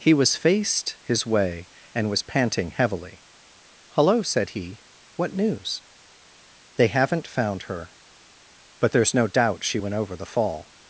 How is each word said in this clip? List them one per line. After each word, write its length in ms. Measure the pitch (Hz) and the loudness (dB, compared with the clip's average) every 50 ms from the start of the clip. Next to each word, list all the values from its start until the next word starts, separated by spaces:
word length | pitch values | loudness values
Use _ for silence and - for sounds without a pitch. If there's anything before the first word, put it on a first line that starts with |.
He 140 | - 160 160 | 6 6 6
was 200 | 143 131 - - | 6 4 2 0
faced 640 | - - 165 190 214 208 - - - - - - - - | 2 2 2 2 2 0 -2 -4 -4 -4 -6 -12 -12 -4
his 220 | - 120 110 - | -2 -2 -2 0
way 420 | 117 110 104 98 90 85 85 87 - - - - - - | 0 2 2 2 0 -2 -6 -12 -16 -20 -20 -20 -8 -4
and 160 | 120 107 107 | -4 -2 -2
was 140 | 101 - - | -2 -4 -6
panting 480 | - - 139 127 113 - - 90 82 | -2 -2 0 0 0 0 -2 -4 -4
heavily. 540 | - - 127 107 104 85 87 90 82 - - - - - - - - - - - - - - - | 0 0 0 0 0 -6 -8 -14 -18 -20 -20 -20 -20 -20 -20 -20 -20 -20 -20 -20 -20 -20 -20 -4
"Hello," 320 | - - 147 175 220 240 | 0 2 4 4 4 0
said 300 | 196 - - 123 101 - | -2 -2 -2 -2 -2 -2
he, 320 | - 104 90 87 104 - - - - - - - - | -6 -8 -8 -8 -12 -16 -20 -20 -20 -20 -20 -14 -6
"what 160 | - 175 - - | -6 -6 -4 -2
news?" 480 | 190 202 220 151 95 95 - - - - - - - - - - - - - - - - - - - - - - | -2 -2 -2 -2 -4 -6 -10 -10 -10 -12 -20 -20 -20 -20 -20 -20 -20 -20 -20 -20 -20 -20 -20 -20 -20 -20 -12 2
"They 100 | - 123 | 2 2
haven't 400 | 107 104 131 131 - - 165 - | 4 4 2 2 2 0 -4 -6
found 360 | - - - 117 107 98 92 - | -6 -4 -2 -2 -2 -4 -6 -8
her; 340 | - 98 85 90 - - - - - - - - - - - - - - - - - - - | -8 -10 -10 -10 -14 -20 -20 -20 -20 -20 -20 -20 -20 -20 -20 -20 -20 -20 -20 -20 -20 -2 0
but 140 | - 113 - | 0 2 4
there's 200 | 127 110 - - | 4 2 4 4
no 140 | 127 117 | 2 2
doubt 380 | 101 - 131 117 113 95 - - | 2 4 2 2 2 0 -2 -6
she 120 | - - | -4 -4
went 200 | 110 98 101 104 | -4 -4 -2 -2
over 200 | 107 107 95 92 | -4 -4 -4 -6
the 120 | 85 95 | -10 -12
fall. 500 | - - 123 110 98 80 76 76 - - - - | -4 -2 0 0 0 -2 -6 -12 -16 -20 -20 -20